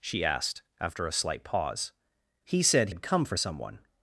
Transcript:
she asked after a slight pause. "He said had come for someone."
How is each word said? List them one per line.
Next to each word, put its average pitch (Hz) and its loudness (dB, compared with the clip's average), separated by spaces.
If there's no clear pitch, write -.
she 85 -2
asked 71 0
after 85 -2
a 76 -4
slight - -2
pause. 76 -2
"He 180 0
said 123 6
had 87 -8
come 175 2
for 92 -2
someone." 65 -4